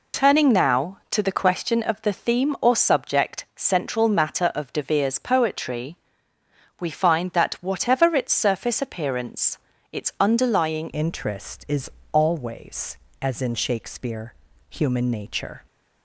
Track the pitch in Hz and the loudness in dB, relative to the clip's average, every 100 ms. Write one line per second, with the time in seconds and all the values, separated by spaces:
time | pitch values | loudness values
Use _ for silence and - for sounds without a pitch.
0 | _ - 277 294 294 202 143 127 170 196 | _ 2 4 6 6 6 4 2 0 -10
1 | _ - 190 - 185 185 - 233 - 208 | _ -2 0 2 0 0 -2 -2 0 -2
2 | 214 196 - 240 277 285 240 240 - 147 | -2 -2 0 0 0 2 2 2 2 0
3 | - 139 - - - - - 180 - 226 | 2 0 0 -6 -18 -8 -2 0 0 0
4 | 226 196 156 - 175 - 147 151 139 151 | 2 2 0 0 -2 -2 -4 -6 0 0
5 | 139 - - 262 226 - - 120 131 175 | 0 -4 0 2 2 -2 -6 -6 -8 -12
6 | _ _ _ _ _ _ _ _ 170 - | _ _ _ _ _ _ _ _ -8 2
7 | 180 160 180 175 160 - 180 190 - 254 | 4 4 2 0 0 -2 -6 -4 0 4
8 | 339 320 - - 208 190 240 - 269 - | 4 2 -2 0 0 0 -2 -2 -6 -4
9 | 147 127 123 - - - _ _ _ 156 | -2 -2 -4 -4 -4 -6 _ _ _ -8
10 | - _ 202 226 247 202 160 156 160 151 | -8 _ 2 4 2 2 2 -2 -4 -2
11 | 160 - 120 98 - - - 143 - - | -2 -2 -6 -6 -10 -16 -4 -4 -4 -18
12 | - 156 156 170 120 113 - - - - | -2 2 2 0 -6 -10 -12 -12 -12 -14
13 | _ _ 135 127 127 117 - 117 - - | _ _ -4 -2 -2 -2 -2 -4 -4 -8
14 | 120 110 113 - _ _ _ - 143 123 | -8 -6 -10 -16 _ _ _ -2 0 2
15 | 123 113 101 - - - _ _ _ _ | 0 -2 -6 -8 -8 -14 _ _ _ _